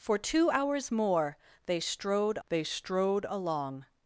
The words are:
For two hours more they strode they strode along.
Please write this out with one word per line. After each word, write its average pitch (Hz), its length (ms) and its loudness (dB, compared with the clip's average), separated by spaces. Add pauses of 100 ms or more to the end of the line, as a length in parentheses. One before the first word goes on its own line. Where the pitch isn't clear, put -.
For 208 160 0
two 320 320 2
hours 277 440 0
more 180 460 2 (280)
they 170 160 0
strode 208 680 -2
they 160 180 0
strode 196 640 0
along. 147 580 -4 (180)